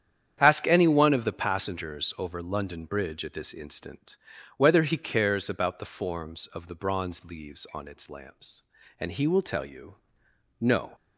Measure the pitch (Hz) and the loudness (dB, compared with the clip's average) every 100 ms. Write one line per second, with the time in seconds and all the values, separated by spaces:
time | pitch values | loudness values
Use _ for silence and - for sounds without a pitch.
0 | _ _ _ _ 143 151 - 175 170 147 | _ _ _ _ 6 6 4 6 6 8
1 | 147 135 113 - 104 98 - 85 80 73 | 6 4 0 -2 -2 -2 -2 -6 -8 -6
2 | - - 92 87 87 101 98 85 80 104 | -8 -6 -6 -6 -4 -2 -2 -8 -4 -2
3 | 90 80 76 80 76 - 73 - - 73 | -2 -6 -8 -8 -10 -10 -10 -10 -12 -16
4 | - - _ - - _ 139 165 156 151 | -20 -20 _ -20 -20 _ 6 6 2 -2
5 | - 113 104 101 - 95 90 - - - | 0 2 4 2 -2 -2 -2 -2 -14 -6
6 | 92 85 80 82 - 90 85 85 98 95 | -4 -4 -6 -10 -10 -12 -12 -6 -4 -2
7 | 92 82 82 82 76 73 - 78 71 73 | -4 -8 -12 -14 -12 -12 -10 -12 -12 -14
8 | - 71 67 _ - - _ _ - _ | -12 -14 -16 _ -8 -8 _ _ -20 _
9 | 87 90 147 185 185 78 69 65 80 - | -8 -2 2 2 0 -6 -6 -14 -18 -20
10 | _ _ _ _ _ _ 117 104 - - | _ _ _ _ _ _ 2 2 0 -18
11 | _ | _